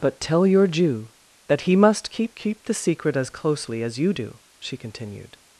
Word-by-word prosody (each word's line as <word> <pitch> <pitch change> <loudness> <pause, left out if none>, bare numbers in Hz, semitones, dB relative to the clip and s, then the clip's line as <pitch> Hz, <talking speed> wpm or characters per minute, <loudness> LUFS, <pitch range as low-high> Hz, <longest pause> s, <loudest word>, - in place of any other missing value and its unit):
But 135 -3 -1
tell 165 +5 +2
your 195 +1 +6
Jew 155 - -1 0.4
that 145 -1 +2
he 185 +1 +3
must 210 +2 +4
keep 230 0 -5
keep 215 0 -6
the 225 - -3
secret 155 -6 -2
as 130 -1 -2
closely 145 -7 -4
as 115 +1 -6
you 175 +7 +1
do," - - -10 0.2
she 135 - -8
continued. 110 -4 -15
155 Hz, 195 wpm, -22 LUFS, 130-195 Hz, 0.4 s, your